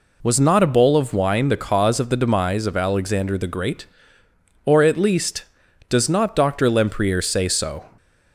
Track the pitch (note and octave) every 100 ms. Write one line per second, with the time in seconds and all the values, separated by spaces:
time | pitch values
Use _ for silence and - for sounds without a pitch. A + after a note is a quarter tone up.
0 | _ _ A#2+ A#2+ C#3 G3 F3 B2 B2+ D3+
1 | C3 G2+ F#2+ G#2 C#3 G#2+ - G2 G#2+ A#2+
2 | B2 B2+ A#2+ G#2 F2+ G#2 G#2+ F#2 F#2 G2
3 | F#2+ G2+ G2 G2 F#2 F2+ G2 - - _
4 | _ _ _ _ _ _ - D3+ D#3 D#3
5 | G#3 F3+ - - - _ _ _ _ B2
6 | - F#3 G#3+ - C#3+ - B2+ A2+ G#2+ -
7 | G2+ F#2 - G2+ F#2 - D#2 D2 - _
8 | _ _ _